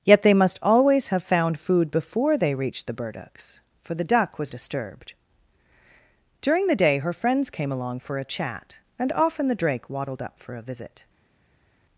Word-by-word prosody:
Yet 205 0 +8
they 210 -1 +8
must 190 -1 +4
always 265 +5 +5
have 185 -3 -1
found 165 -4 +1
food 170 -2 +1
before 235 - 0
they 145 - 0
reached 130 -2 -5
the 120 - -5
burdocks, 115 -2 -11 0.2
for 170 - -8
the 175 - -3
Duck 220 -2 +1
was 150 -3 -5
disturbed. 125 -1 -8 1.3
During 330 +8 +2
the 325 - +3
day 150 -7 +4
her 170 +5 -3
friends 255 +8 -1
came 145 -4 -5
along 125 -1 -6
for 140 +1 -7
a 135 - -6
chat, - - -7 0.2
and 255 +4 -1
often 315 -3 0
the 250 - +1
Drake 155 - -2
waddled 135 -1 -7
up - - -10
for 125 - -13
a 115 - -12
visit. 120 0 -13
170 Hz, 180 wpm, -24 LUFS, -, 1.3 s, Yet